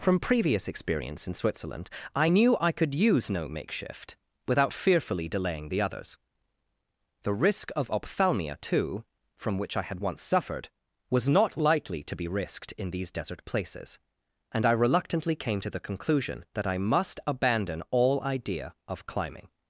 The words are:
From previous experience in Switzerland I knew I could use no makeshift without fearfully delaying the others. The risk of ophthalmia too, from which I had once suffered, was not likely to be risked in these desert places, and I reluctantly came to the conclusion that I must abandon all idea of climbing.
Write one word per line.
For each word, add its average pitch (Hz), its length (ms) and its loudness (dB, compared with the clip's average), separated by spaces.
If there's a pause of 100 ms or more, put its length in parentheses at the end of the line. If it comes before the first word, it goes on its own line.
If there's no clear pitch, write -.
From 185 180 4
previous 175 480 2
experience 76 600 -2
in 90 80 -4
Switzerland 85 520 -2 (280)
I 156 160 4
knew 226 280 6
I 165 140 2
could 147 220 0
use 160 360 4
no 85 200 0
makeshift - 640 -10 (320)
without 127 240 2
fearfully 104 560 2
delaying 82 400 -2
the 92 140 0
others. - 340 -4 (1080)
The 104 100 0
risk 143 420 2
of 143 140 -2
ophthalmia 104 720 0
too, 101 420 -2 (320)
from 101 220 -2
which 98 180 -4
I 101 60 0
had 90 180 -8
once 92 240 -4
suffered, - 480 -2 (400)
was 123 180 2
not 180 300 4
likely 147 460 0
to - 120 -6
be 85 120 -4
risked 92 460 -4
in 92 180 -4
these 92 180 -2
desert - 340 -6
places, - 540 -4 (540)
and 113 160 4
I 117 40 6
reluctantly 156 640 2
came 104 260 -2
to 101 100 -6
the 90 100 -6
conclusion 104 720 -2
that 104 140 -4
I 92 100 0
must 117 500 0
abandon 110 640 0
all 127 320 2
idea 104 520 -4 (120)
of - 200 -8
climbing. - 420 -6 (220)